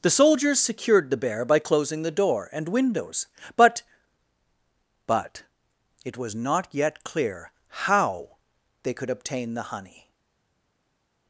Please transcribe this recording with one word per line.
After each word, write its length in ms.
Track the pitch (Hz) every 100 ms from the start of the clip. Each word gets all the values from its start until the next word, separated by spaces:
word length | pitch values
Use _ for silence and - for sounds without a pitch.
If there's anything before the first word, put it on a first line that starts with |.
The 80 | 180
soldiers 500 | - 294 294 285 269
secured 520 | - 220 - 208 139
the 60 | 127
bear 280 | 120 107
by 140 | 123 156
closing 460 | - 151 143 156
the 80 | 160
door 380 | 156 196 113 95
and 160 | 151 156
windows, 600 | 233 262 180 85 - - _ - -
but 240 | 233 233 _ _ _ _ _ _ _ _ _ _ _ _ -
but 380 | 110 82 - _ _ _ _ _ _ 127
it 100 | 117
was 180 | 120
not 340 | 107 127 170 185
yet 320 | 139 151 -
clear 480 | - 170 117 90 - _ _
how 680 | - - 202 147 90 - _ _ _ _ _
they 100 | 135
could 160 | 120 127
obtain 460 | 127 - 131 117 117
the 180 | 107
honey. 320 | 107 95 - _ _ _ _ _ _ _ _ _ _ _ _